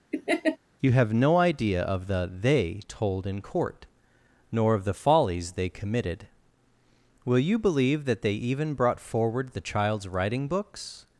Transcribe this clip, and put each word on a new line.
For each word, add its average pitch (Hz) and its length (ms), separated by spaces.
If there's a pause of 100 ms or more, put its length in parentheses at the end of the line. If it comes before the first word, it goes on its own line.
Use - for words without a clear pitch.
(800)
You 135 100
have 117 200
no 135 240
idea 117 460
of 92 260
the 92 240
they 98 540
told 95 400
in 98 160
court, - 460 (640)
nor 110 220
of 101 100
the 98 100
follies 92 580
they 92 180
committed. 101 580 (960)
Will 123 160
you 190 180
believe 151 460
that 123 180
they 104 120
even 135 400
brought 123 260
forward 117 540
the 92 80
child's 104 440
writing 104 420
books?" - 580 (140)